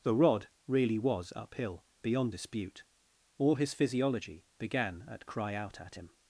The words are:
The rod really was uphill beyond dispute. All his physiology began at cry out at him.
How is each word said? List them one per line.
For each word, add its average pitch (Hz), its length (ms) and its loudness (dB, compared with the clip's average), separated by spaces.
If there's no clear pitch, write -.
The 117 120 2
rod 131 320 6
really 127 300 4
was 107 380 0
uphill 107 480 -6
beyond 120 320 0
dispute. 107 540 -8
All 143 180 4
his 139 180 0
physiology 123 720 0
began 107 500 -2
at - 180 -12
cry 104 280 -4
out 104 260 -8
at 90 160 -16
him. 87 160 -16